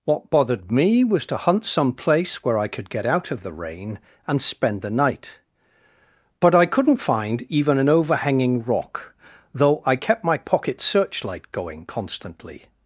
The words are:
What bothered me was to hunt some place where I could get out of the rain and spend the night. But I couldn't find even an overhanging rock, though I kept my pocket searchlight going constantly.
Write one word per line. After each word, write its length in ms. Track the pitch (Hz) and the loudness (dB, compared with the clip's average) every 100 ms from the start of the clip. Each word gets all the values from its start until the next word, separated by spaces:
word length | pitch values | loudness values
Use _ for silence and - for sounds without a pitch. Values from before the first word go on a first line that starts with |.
What 280 | - 151 _ | 0 -2 _
bothered 400 | 131 113 117 90 | 2 2 -2 0
me 320 | 120 180 240 | 2 4 4
was 240 | 247 185 - | 2 0 -2
to 100 | 120 | -2
hunt 260 | - 202 | 2 0
some 300 | - - 135 | 0 0 0
place 500 | 123 - 156 180 - | 0 2 2 0 -4
where 140 | 131 110 | -2 0
I 100 | 104 | -2
could 220 | - 98 | -6 -8
get 160 | 113 | -4
out 260 | 110 175 - | -2 -2 -2
of 120 | 123 | -8
the 100 | 92 | -8
rain 460 | 78 82 85 104 107 _ _ - | -8 -10 -8 -10 -10 _ _ -4
and 140 | 143 | -2
spend 400 | - - 123 107 | -2 -2 -2 -2
the 100 | 104 | -4
night. 500 | 113 143 90 - - _ _ _ _ _ _ _ _ _ _ | 0 0 -2 -14 -20 _ _ _ _ _ _ _ _ _ _
But 140 | 175 | 4
I 100 | 175 | 6
couldn't 420 | 175 - 269 269 - | 4 2 2 2 0
find 360 | 113 107 120 120 | 0 0 -4 -2
even 260 | 151 147 139 | 0 2 2
an 140 | 139 | 4
overhanging 720 | 165 156 160 151 135 127 123 | 2 2 0 0 0 0 -2
rock, 520 | 113 104 - - - _ - - _ | 0 -2 -2 -14 -16 _ -20 -20 _
though 300 | 127 143 151 | 2 2 2
I 120 | - | 0
kept 280 | 131 - - | -2 0 0
my 160 | 170 156 | 0 -2
pocket 420 | - - - 127 | 0 -2 -2 -6
searchlight 720 | - 196 190 - 107 90 _ | -2 0 0 -6 -8 -10 _
going 360 | - 87 78 | -8 -8 -10
constantly. 840 | 85 123 92 - 95 82 82 71 _ _ | -10 -8 -8 -10 -12 -14 -16 -18 _ _